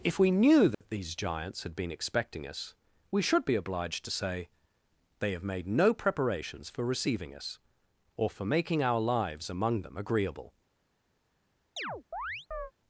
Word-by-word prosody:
If 170 Hz, -, +1 dB
we 190 Hz, -1 st, +7 dB
knew 255 Hz, +9 st, +9 dB
that -, -, -6 dB
these 95 Hz, -7 st, -5 dB
giants 80 Hz, -2 st, -4 dB
had 85 Hz, -, -9 dB
been 90 Hz, -2 st, -4 dB
expecting 80 Hz, -, -3 dB
us, -, -, -8 dB, 0.4 s
we 200 Hz, +1 st, +3 dB
should 330 Hz, -, +4 dB
be -, -, +3 dB
obliged 85 Hz, -3 st, -2 dB
to -, -, -5 dB
say: 90 Hz, -2 st, -3 dB, 0.7 s
they 105 Hz, -, 0 dB
have 90 Hz, -1 st, -6 dB
made 95 Hz, -2 st, -5 dB
no 175 Hz, -, +6 dB
preparations 140 Hz, -, -1 dB
for 120 Hz, -, -4 dB
receiving 120 Hz, -, -1 dB
us, 70 Hz, -, -8 dB, 0.6 s
or -, -, +2 dB
for -, -, -8 dB
making 160 Hz, 0 st, +2 dB
our 120 Hz, -3 st, +3 dB
lives 110 Hz, -9 st, 0 dB
among 105 Hz, +3 st, 0 dB
them -, -, -15 dB
agreeable. 100 Hz, -1 st, -2 dB
105 Hz, 150 wpm, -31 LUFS, 90-150 Hz, 0.7 s, knew